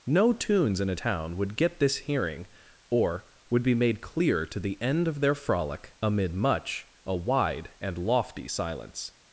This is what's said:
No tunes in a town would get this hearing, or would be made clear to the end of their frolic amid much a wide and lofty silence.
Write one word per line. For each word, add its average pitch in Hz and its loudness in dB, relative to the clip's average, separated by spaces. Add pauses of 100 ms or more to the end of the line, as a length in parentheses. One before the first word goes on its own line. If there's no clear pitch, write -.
No 196 6
tunes 156 2
in 98 2
a 92 0
town 87 -2
would 101 -2
get 165 0
this - 0
hearing, 87 -2 (440)
or 95 2 (240)
would 123 2
be 123 2
made 117 2
clear 107 0
to - -8
the 95 -4
end 156 0
of 147 -4
their 143 4
frolic 85 -2
amid 104 0
much 101 -2 (180)
a 92 -2
wide 87 -2 (100)
and 95 -4
lofty 104 -2
silence. 78 -8 (200)